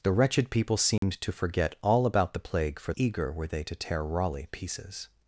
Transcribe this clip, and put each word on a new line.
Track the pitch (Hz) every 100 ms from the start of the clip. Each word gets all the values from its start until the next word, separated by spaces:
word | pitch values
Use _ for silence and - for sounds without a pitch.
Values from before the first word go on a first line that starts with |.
The | 98
wretched | 95 131 - 120
people | 117 110 107
seemed | - 110 95 -
to | -
forget | - 87 87 80 -
all | 101 117 123
about | 101 90
the | -
plague | - 87 78 73
for | -
eager | 85 127 101 71
were | 80 80
they | 78
to | 76 -
tear | - 80
Raleigh | 76 85 90 71 -
pieces. | - 90 - 95 - - _